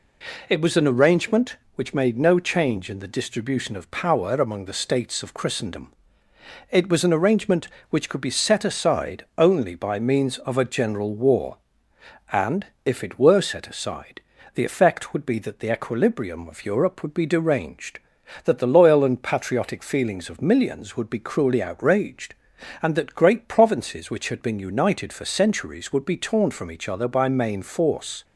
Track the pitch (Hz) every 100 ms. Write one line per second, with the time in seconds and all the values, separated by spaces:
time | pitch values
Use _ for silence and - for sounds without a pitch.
0 | _ _ - - - 165 160 170 147 123
1 | 147 175 - 220 254 - _ - 131 151
2 | 127 113 160 180 175 180 143 104 92 98
3 | 95 127 - 123 113 131 - 101 - -
4 | 175 143 92 135 120 104 95 - - 131
5 | 110 - 98 - - - 107 - - _
6 | _ _ _ _ - - - 185 185 165
7 | 180 156 190 214 - 175 - - _ 156
8 | - 143 131 - - 208 196 - 170 110
9 | 73 95 - - 170 185 98 82 104 104
10 | 117 139 135 - - 127 123 - 113 101
11 | 104 104 131 113 65 - _ _ _ _
12 | - - _ 101 98 180 - _ - 123
13 | 98 - 139 196 - 95 - - - 78
14 | - - _ _ - - 120 - 175 -
15 | - 156 139 113 104 - 110 117 - 120
16 | 214 226 98 82 82 - 104 104 180 -
17 | 160 160 160 165 160 135 80 - - -
18 | _ _ - - - 135 123 160 170 147
19 | 139 123 - 139 - 123 - 107 - 143
20 | 117 92 87 87 156 262 247 - 110 -
21 | 110 113 - - 135 123 90 85 131 202
22 | 151 - - - _ _ - - 160 156
23 | - - 170 226 _ - 220 156 - -
24 | - 104 - 117 120 104 95 104 190 -
25 | 98 - - - 214 - 78 76 - 139
26 | 135 - - 220 185 - 87 82 - 95
27 | 123 131 131 131 113 101 - - 160 -
28 | - - _